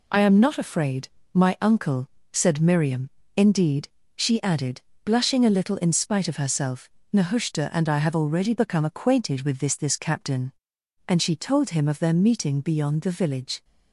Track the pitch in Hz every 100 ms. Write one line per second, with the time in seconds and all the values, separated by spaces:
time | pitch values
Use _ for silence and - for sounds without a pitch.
0 | _ 202 208 196 269 302 - 175 143 131
1 | - - _ 180 185 - 208 220 - 131
2 | 135 - _ - 185 147 165 180 143 127
3 | 131 - _ - 202 196 165 143 - _
4 | _ - - 226 202 156 131 127 _ -
5 | - 233 - 262 233 190 175 196 175 160
6 | - 202 175 147 135 - 135 127 - -
7 | _ 202 170 233 - - 147 170 156 147
8 | 160 160 151 165 196 226 220 165 156 -
9 | - 262 214 135 139 135 143 - 147 -
10 | - 151 - 131 131 _ _ _ _ _
11 | - 175 - 156 - 277 269 165 147 147
12 | 165 165 208 233 151 139 139 156 147 156
13 | 190 175 170 131 127 - _ _ _